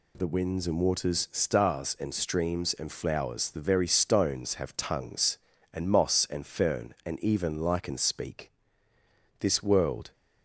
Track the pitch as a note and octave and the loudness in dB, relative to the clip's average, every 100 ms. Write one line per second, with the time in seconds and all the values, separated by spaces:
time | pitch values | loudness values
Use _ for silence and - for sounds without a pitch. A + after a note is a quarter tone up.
0 | _ - F2+ F2+ F2+ F#2 E2+ E2 F#2 F2+ | _ -4 -2 0 0 0 0 2 2 2
1 | F2+ E2+ - - - G#2 G2 C#2 C#2 - | 0 0 -2 -4 2 4 4 2 -6 -6
2 | C#2 - - F2+ E2+ E2+ F2 - D2+ - | -6 -4 -2 0 0 0 -2 -4 -8 -4
3 | E2+ D2+ C2 A1+ - D#2 D2+ F#2+ F2 - | -2 0 -2 -4 -6 -4 2 2 4 2
4 | - G#2+ E2 C2 B1 - C2 - - C#2+ | 4 4 4 -2 -8 -8 -6 -6 -4 -4
5 | A#1+ - - - _ _ _ - F2 G2+ | -4 -2 -2 -2 _ _ _ -6 2 4
6 | D2+ - - D2 C#2+ - E2+ C2 A#1 - | 4 0 0 -6 -8 0 0 0 -8 -12
7 | E2+ D#2+ G#2+ G#2 E2+ D#2 E2 F2 - C2 | -8 -2 0 0 0 -2 0 -2 -4 -4
8 | - - B1 - - _ _ _ _ _ | -4 -4 -10 -10 -20 _ _ _ _ _
9 | _ _ _ _ G2+ - G#2 G2+ D#2+ A#1 | _ _ _ _ 0 0 4 4 4 -2
10 | - _ _ _ | -10 _ _ _